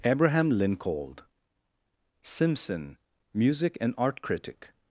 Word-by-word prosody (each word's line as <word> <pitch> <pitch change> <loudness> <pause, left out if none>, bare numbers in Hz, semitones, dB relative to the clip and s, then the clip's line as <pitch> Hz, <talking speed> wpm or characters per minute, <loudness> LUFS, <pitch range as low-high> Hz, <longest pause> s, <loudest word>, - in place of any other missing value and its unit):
ABRAHAM 160 +5 +4
LINCOLN 95 - -1 1.1
SIMPSON, 90 - 0 0.4
Music 145 +10 +2
and 115 +2 0
Art 135 +2 0
Critic. - - -6
125 Hz, 85 wpm, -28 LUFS, 100-160 Hz, 1.1 s, ABRAHAM